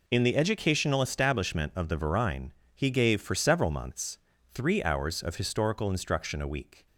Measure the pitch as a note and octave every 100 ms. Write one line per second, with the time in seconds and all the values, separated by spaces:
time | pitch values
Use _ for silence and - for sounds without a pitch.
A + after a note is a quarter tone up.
0 | _ A#2+ A#2+ A#2 E3+ A3 E3+ D3+ D3+ C3+
1 | B2+ - C#3 B2 F2+ E2+ D2 F#2 E2 D#2+
2 | D2+ F#2 A#2 C2 C2 - _ _ C#3 B2+
3 | A#2 G#2 - F#2+ - F3 G2 C#2+ B1+ -
4 | - - _ _ _ - C3 G#3 E2 C#2
5 | D2 F2+ - - F#2+ - G#2+ G#2+ G#2 F#2
6 | - E2 - D2 C#2+ D2 - - _